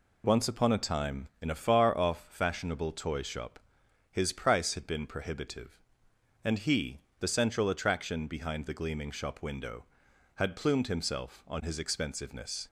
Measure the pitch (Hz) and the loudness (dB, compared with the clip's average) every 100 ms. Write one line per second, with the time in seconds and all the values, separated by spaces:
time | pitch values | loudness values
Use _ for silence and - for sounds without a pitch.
0 | _ _ 107 113 120 113 120 107 - 76 | _ _ 4 4 4 2 4 4 2 0
1 | 73 67 67 _ 80 76 - 117 117 - | 0 -4 -8 _ -4 -2 6 6 8 6
2 | 87 82 - - 87 85 87 76 82 - | 2 2 -10 0 0 0 -4 -2 -2 -2
3 | 85 71 67 62 60 - _ _ _ _ | -2 -2 -4 -8 -10 -14 _ _ _ _
4 | _ - 92 - 135 101 - - - 78 | _ 0 0 2 4 4 2 -6 -4 -4
5 | 76 73 85 73 71 65 60 - _ _ | -4 -6 -6 -6 -8 -10 -14 -20 _ _
6 | _ _ _ _ 113 110 123 131 65 65 | _ _ _ _ -2 0 2 2 2 -10
7 | _ _ 90 - 117 - 101 92 107 90 | _ _ 0 2 2 4 2 2 0 0
8 | - 85 78 80 80 78 76 73 80 78 | -2 -4 -4 -4 -4 -4 -6 -4 -4 -2
9 | 73 - 71 - 78 69 60 58 - _ | -6 -6 -6 -6 -6 -6 -8 -10 -14 _
10 | _ _ _ - 95 92 151 139 123 87 | _ _ _ -2 -2 2 2 2 2 -2
11 | - 69 65 - - 82 82 80 80 - | -2 -4 -6 -14 -8 -6 -4 -4 -4 -4
12 | 76 - 69 62 - - - | -4 -4 -10 -10 -8 -8 -8